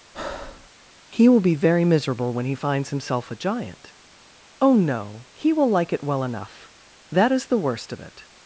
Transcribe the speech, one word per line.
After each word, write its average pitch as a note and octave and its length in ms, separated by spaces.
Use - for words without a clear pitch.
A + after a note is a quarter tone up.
"He A#3 160
will B3 140
be F3 140
very E3+ 280
miserable C3+ 480
when A#2+ 140
he C3+ 100
finds C#3 360
himself C3 420
a A2+ 40
giant!" F#3 580
"Oh, C4+ 140
no; A#2 580
he D#4 200
will D4 160
like F3+ 240
it D#3+ 100
well C#3+ 180
enough! A#2+ 480
That G3+ 180
is C4 140
the B3 120
worst C3+ 360
of - 80
it." - 240